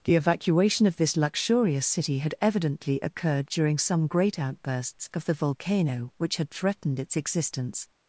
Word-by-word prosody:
The 175 - +5
evacuation 175 +6 +4
of 175 -4 -1
this 160 0 +2
luxurious 155 - +2
city 150 -2 +1
had 155 +2 -3
evidently 155 -10 0
occurred 145 -5 -2
during 150 0 +1
some 160 +2 +2
great 180 +4 +1
outbursts 130 -2 -5
of 170 -3 -5
the 170 - +1
volcano 145 -4 -2
which 165 -1 -2
had 155 -3 -3
threatened 185 -8 -2
its 135 +4 -4
existence. 140 -6 -3
160 Hz, 155 wpm, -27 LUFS, 140-175 Hz, -, The